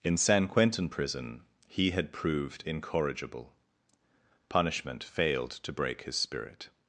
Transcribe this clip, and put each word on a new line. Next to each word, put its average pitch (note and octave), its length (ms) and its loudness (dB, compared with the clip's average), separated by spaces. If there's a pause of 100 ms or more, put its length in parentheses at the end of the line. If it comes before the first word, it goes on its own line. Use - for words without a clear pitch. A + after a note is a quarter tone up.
In E2+ 140 4
San G2 300 6
Quentin A2 420 4
prison B1+ 540 -6 (260)
he F#2 220 2
had E2+ 240 -2
proved D2 520 -2
incorrigible. C#2+ 880 -4 (960)
Punishment D#2 560 0
failed C2+ 460 0
to - 240 -10
break C2+ 300 -4
his - 120 -8
spirit. - 540 -6 (180)